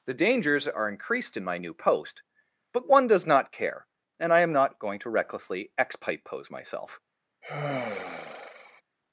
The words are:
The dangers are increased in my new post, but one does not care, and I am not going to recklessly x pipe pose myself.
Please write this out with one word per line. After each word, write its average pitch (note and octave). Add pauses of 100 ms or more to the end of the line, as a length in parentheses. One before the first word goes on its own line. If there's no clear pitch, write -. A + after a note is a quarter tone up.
The C3
dangers D3
are G#2+
increased -
in G2+
my F2
new F2
post, - (500)
but B3
one C4
does F#3
not C#3+
care, - (320)
and E3+
I E3+
am E3+
not C3+
going G2+
to A#2+
recklessly G2+
x -
pipe -
pose -
myself. - (2250)